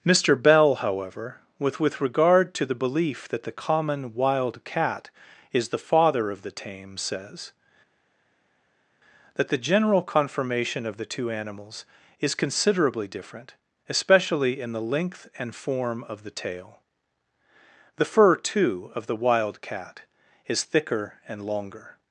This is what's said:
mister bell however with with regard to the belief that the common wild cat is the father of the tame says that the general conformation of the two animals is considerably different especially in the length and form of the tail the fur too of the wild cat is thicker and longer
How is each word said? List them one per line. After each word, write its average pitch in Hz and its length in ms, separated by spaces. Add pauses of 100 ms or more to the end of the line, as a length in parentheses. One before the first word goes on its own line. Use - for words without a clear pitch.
mister 175 320
bell 147 400
however 104 640 (220)
with 139 200
with 151 220
regard 170 540
to 151 100
the 131 80
belief 131 540
that - 160
the 113 80
common 147 640
wild 131 500
cat - 460 (420)
is 120 160
the 117 100
father 147 520
of 98 100
the 101 120
tame 98 440
says 101 560 (1800)
that - 140
the 143 100
general 185 460
conformation 127 840
of 104 100
the 107 100
two 117 260
animals 107 540 (340)
is 143 160
considerably 139 720
different 110 480 (340)
especially 147 720
in 120 140
the 110 80
length 151 440 (140)
and 120 160
form 127 520
of 107 140
the 104 80
tail 95 520 (1120)
the 151 100
fur 202 300
too 110 580
of 113 140
the 117 80
wild 113 440
cat 92 420 (440)
is 113 160
thicker 117 540 (120)
and 104 200
longer 104 500 (140)